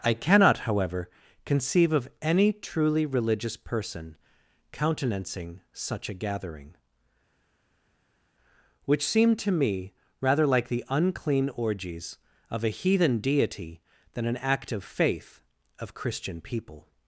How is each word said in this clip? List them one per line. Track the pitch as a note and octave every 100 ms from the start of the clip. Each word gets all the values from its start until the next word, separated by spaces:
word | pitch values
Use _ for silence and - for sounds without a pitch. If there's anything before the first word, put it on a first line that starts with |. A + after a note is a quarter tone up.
I | A#2
cannot, | A#2 - G3+ F#3 -
however, | - G#2 F#2 F2+ F2+ _ _ _
conceive | - C#3+ B2+ F3+ E3+
of | D#3 B2+ _
any | D#3 F3+ G#3
truly | G#3 - E3 D#3 D#3
religious | D3+ C3 A2+ A2 A#2 -
person | - A2+ - E2+ D#2+ D#2 _ _ _ _ _
countenancing | - D#3 D#3 C3 G2 F#2+ F#2 E2+ F2+ _
such | - - A#2+ -
a |
gathering, | F#2 G#2 G2+ F2+ D#2 C#2+ - _ _ _ _ _ _ _ _ _ _ _ _ _ _ _ _ _ _ _ _ -
which | D3 -
seemed | A3 A3+ A3+
to | G3+
me | F3 B2+ F#2+ F#2 _ _ _
rather | C3+ C#3+ D3
like | B2+ A#2+
the | A#2+ -
unclean | C#3 F3+ - D#3 C#3 C3+
orgies | - A2+ G2+ F#2 E2+ - - _ _ _
of | A2+
a | A2
heathen | G#2 F3+ G3 E3 A#2
deity | A#2+ C#3+ A2+ - E2 E2+ _ _ _
than | - A#2
an | B2
act | C3+ C3+ -
of | G#2+
faith | - - D#3 E2 - - _ _ _ -
of | A2+
Christian | - B2+ - - E2
people. | - A#2 - D2+ _ _